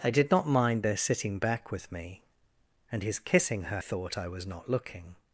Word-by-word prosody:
I - - +3
did 145 +3 +4
not 185 -3 +5
mind 120 -5 +4
their 105 -2 +1
sitting 105 -3 0
back 115 +2 -2
with 95 - -8
me, 90 +1 -11 0.7
and 110 -4 -4
his 110 0 -2
kissing 170 - +3
her 100 +3 -4
thought 90 0 -5
I 85 - -4
was 90 +1 -9
not 85 0 -11
looking. 90 -8 -4
105 Hz, 200 wpm, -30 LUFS, 90-120 Hz, 0.7 s, not